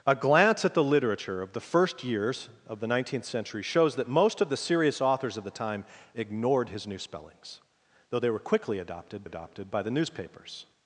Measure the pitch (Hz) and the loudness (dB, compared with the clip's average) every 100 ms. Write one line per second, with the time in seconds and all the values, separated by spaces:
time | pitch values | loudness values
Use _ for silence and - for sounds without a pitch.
0 | - 131 135 156 208 220 190 175 139 143 | 4 2 6 6 6 4 2 2 4 4
1 | 123 101 - 92 95 113 - 170 185 - | 2 -2 -4 -6 -4 -8 0 2 2 0
2 | 127 110 107 139 - - - 107 113 123 | -2 0 0 -4 -12 -20 -12 -8 -2 0
3 | 127 131 - 117 104 107 95 165 160 127 | 0 -6 -4 -6 -6 -8 0 2 2 2
4 | 117 147 214 - 190 135 - 170 156 - | 0 4 4 2 -2 -2 0 2 2 2
5 | 131 131 127 107 98 - 110 104 98 - | 0 2 -2 -6 -10 -6 -6 -6 -8 -20
6 | - 120 107 107 120 135 110 101 107 95 | -14 -8 -6 -2 2 2 0 -8 -8 -10
7 | - 76 78 _ - - _ _ _ _ | -10 -12 -14 _ -20 -20 _ _ _ _
8 | _ 123 120 107 - 220 - 101 90 87 | _ 0 0 -2 0 0 0 -6 -6 -12
9 | - 104 101 87 82 - 98 107 101 135 | -12 -14 -10 -12 -12 -14 -6 -4 -2 -2
10 | 165 - 87 - - - - _ | -2 -6 -12 -14 -18 -18 -20 _